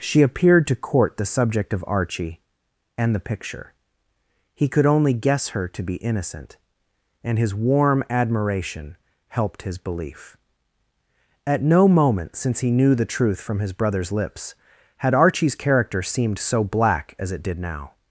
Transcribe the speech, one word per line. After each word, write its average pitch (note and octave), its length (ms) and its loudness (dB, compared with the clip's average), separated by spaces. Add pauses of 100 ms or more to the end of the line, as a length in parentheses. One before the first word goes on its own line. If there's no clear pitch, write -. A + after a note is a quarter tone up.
She D3+ 200 4
appeared F3 420 4
to B2+ 100 0
court - 420 0
the G2+ 100 -2
subject A2 460 0
of F#2 120 -4
Archie F2 560 -4 (560)
and A#2 160 0
the G2+ 160 -4
picture. - 460 -10 (800)
He D3 120 0
could C#3+ 200 2
only D3 260 4
guess C#3 360 0
her F#2 180 -4
to - 160 -8
be F2+ 140 -6
innocent, G2 600 -6 (680)
and A#2 140 -2
his A2+ 160 0
warm C3+ 560 2
admiration G#2 880 -4 (300)
helped - 340 -4
his F2+ 160 -8
belief. E2+ 600 -10 (1080)
At C#3+ 160 0
no E3+ 260 6
moment C#3 480 2
since - 260 -4
he A#2+ 100 0
knew C3 240 4
the A#2 100 0
truth G#2+ 340 0
from G#2 200 -6
his G2 140 -4
brother's G2 380 -2
lips - 440 -6 (420)
had C3 160 0
Archie's D#3 420 2
character B2 460 0
seemed A2 380 -4
so A2+ 240 -2
black G#2 560 0
as F#2+ 120 -6
it F2 120 -8
did F2+ 160 -6
now. D#2+ 320 -8 (200)